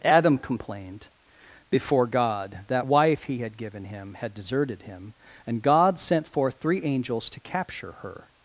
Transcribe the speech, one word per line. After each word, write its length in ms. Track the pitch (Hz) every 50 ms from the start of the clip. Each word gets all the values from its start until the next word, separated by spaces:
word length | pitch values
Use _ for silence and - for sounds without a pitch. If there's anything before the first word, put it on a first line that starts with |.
| -
Adam 340 | - 151 165 165 165 143
complained 720 | 127 - - 127 104 - - 104 101 95 92 92 104 - - _ _ _ _ _ _ - - - - _ _
before 360 | - 135 - - 147 131 123
God 600 | 117 123 127 123 113 107 101 98 98 98 92 98
that 200 | - 127 127 123
wife 420 | 131 139 147 156 160 156 - -
He 140 | - 135 120
had 180 | 120 110 107
given 280 | 110 113 107 101 104 98
him 300 | 95 104 101 95 98 101
had 180 | - 120 113 101
deserted 500 | 104 95 90 127 139 147 131 104 90 -
him, 320 | 107 98 87 95 110 - _ - - - - -
and 160 | 117 117 113
God 380 | 110 143 147 160 175 196 180 156
sent 280 | - - 175 160 151
forth 300 | - - 151 135 131 - _
three 240 | - 156 180 196 -
angels 460 | 143 139 131 120 127 120 113 - -
to 100 | - 127
capture 540 | _ - - - 180 - - - - 90 85
her. 360 | - - 98 87 - - _ _ _